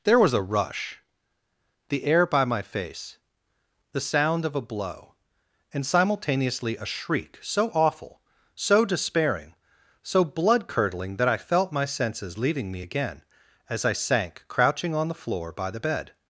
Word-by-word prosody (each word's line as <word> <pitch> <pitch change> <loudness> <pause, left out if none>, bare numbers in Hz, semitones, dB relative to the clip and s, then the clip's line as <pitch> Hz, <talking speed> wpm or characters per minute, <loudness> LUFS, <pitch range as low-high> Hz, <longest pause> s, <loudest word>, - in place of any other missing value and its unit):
There 230 +4 +7
was 200 - +6
a 105 - +3
rush 100 +1 -2 0.9
the 140 -1 -2
air 165 +4 +6
by 145 -5 +3
my 120 -5 -1
face, - - -8 0.7
the - - -3
sound 160 +3 +2
of 150 -2 -3
a 140 - 0
blow, 105 -7 -8 0.6
and 140 -1 -3
simultaneously 135 - +1
a - - -9
shriek, - - -3
so 210 +3 0
awful, 160 -1 +1 0.3
so 210 +3 +5
despairing, 150 - 0 0.5
so 185 -1 +3
blood 195 - +2
curdling 95 0 -2
that 125 - +3
I - - +4
felt 180 -1 +1
my 140 -1 +1
senses 115 - -3
leaving 130 - -1
me 90 -1 -8
again 120 +9 -4 0.5
as - - -1
I - - +4
sank - - 0
crouching 155 +3 +2
on 155 +1 0
the 165 - -4
floor 85 - -6
by 95 +3 -5
the 115 - -9
bed. 155 +5 -3
140 Hz, 160 wpm, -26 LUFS, 110-165 Hz, 0.9 s, There